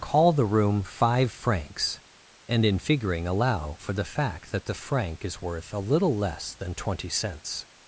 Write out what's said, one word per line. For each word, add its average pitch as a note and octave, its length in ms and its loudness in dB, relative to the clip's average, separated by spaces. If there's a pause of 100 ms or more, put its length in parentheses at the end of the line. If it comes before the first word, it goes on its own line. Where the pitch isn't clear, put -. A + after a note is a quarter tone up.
Call E3 320 6
the C#3 140 4
room G#2 340 4
five A#2+ 500 2
francs, - 680 -2 (480)
and A#2 160 4
in G2 140 4
figuring F#2 500 0
allow F#2 540 0
for - 120 -6
the F#2+ 140 -2
fact - 460 -4
that G2 120 -4
the G#2+ 80 -4
franc G2 520 -4
is - 180 -8
worth E2+ 320 -6
a G2+ 60 -2
little C#3 360 2
less F#2+ 380 -4
than F#2 180 -8
twenty F#2 380 -6
cents. - 560 -6 (200)